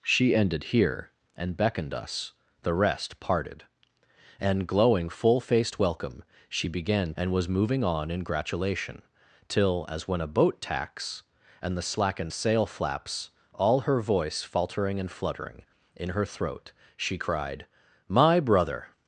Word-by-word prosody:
She 125 +1 +5
ended 85 -9 +2
here, - - +2 0.3
and 90 0 -4
beckoned 105 -9 0
us: - - -5 0.3
the 85 - 0
rest 100 +4 +1
Parted; - - -2 0.7
and, 95 -1 0
glowing 95 -3 +4
full 115 +6 +4
faced 120 -2 +1
welcome, 85 -5 -2 0.3
she - - -1
Began 90 -1 -1
and 90 +1 -1
was 90 -1 +1
moving 110 +8 +1
on 80 -4 -1
In 90 +1 -3
gratulation, 85 +3 -3 0.5
till 90 -5 +2
as 80 +2 -7
when 90 -3 -1
a 80 - -3
boat 75 - +3
Tacks, - - -5 0.4
and 90 0 -3
the 90 - -3
slackened 95 -4 -1
sail 110 +5 +2
flaps, - - -5 0.2
all 135 - +4
her 135 -3 +1
voice - - 0
Faltering 100 -1 -2
and 95 -1 -5
fluttering - - -6 0.3
in 85 - -5
her 105 +2 0
throat, - - -6 0.2
she - - -2
cried - - -4 0.5
'My 165 +3 +7
brother!' 105 - +2
95 Hz, 145 wpm, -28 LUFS, 85-110 Hz, 0.7 s, My